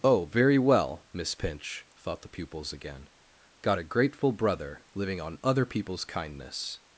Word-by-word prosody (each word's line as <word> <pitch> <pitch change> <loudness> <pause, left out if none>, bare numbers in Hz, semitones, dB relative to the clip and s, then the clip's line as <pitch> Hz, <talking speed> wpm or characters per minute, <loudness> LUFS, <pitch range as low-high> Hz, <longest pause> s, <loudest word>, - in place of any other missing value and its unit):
'Oh 130 -9 +6
very 130 +7 +6
well, 130 0 +5
Miss - - -2
Pinch!' 75 0 -6
thought - - -7
the - - -15
pupils 75 -2 -8
again. 70 0 -13 0.5
'Got - - +3
a 85 - -4
grateful 135 - +2
brother, 110 -4 -2
living 95 -2 -3
on 80 +1 -9
other 130 0 +4
people's 95 -6 -4
kindness! 75 -4 -6
95 Hz, 155 wpm, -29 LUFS, 75-130 Hz, 0.5 s, Oh